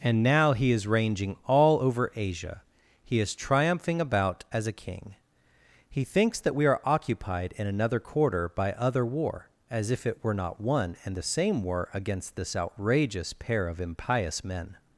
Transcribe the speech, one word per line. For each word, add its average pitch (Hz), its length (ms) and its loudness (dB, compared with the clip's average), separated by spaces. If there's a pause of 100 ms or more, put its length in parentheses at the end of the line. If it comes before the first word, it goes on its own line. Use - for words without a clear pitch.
And 113 220 4
now 147 300 4
he 123 180 2
is 107 160 0
ranging 107 480 0 (100)
all 151 360 6
over 123 340 0
Asia, 92 480 -6 (420)
he 117 160 0
is 101 140 -2
triumphing 165 640 0
about 101 520 0
as 110 140 -2
a 110 60 -4
king, - 440 -12 (760)
he 131 140 -2
thinks 220 360 2
that 143 140 0
we 147 120 4
are 135 180 4
occupied 104 720 -2
in 104 100 -2
another 110 320 0
quarter 95 560 0
by 98 180 0
other 127 320 0
war, 135 440 -4 (220)
as 113 200 -2
if 123 160 -2
it - 160 -4
were 110 100 0
not 92 280 -4
one 107 440 -2
and 95 120 -6
the 87 60 -6
same 170 400 0
war 90 300 -2
against 95 440 -6
this 92 180 -6
outrageous 101 760 -2
pair 107 340 -2
of 85 140 -6
impious 90 640 -4
men. 92 320 -8 (200)